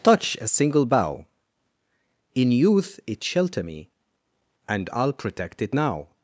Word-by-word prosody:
Touch 225 -1 +5
a 110 - -8
single 145 +5 +3
bough! 120 - 0 1.1
In 125 -1 +3
youth 195 - +3
it 110 -1 -8
shelter 180 - -1
me, 80 -3 -12 0.8
And 100 -4 -3
I'll 130 +4 0
protect 95 -7 -8
it 110 - -4
now. 135 - -1
125 Hz, 135 wpm, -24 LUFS, 105-150 Hz, 1.1 s, Touch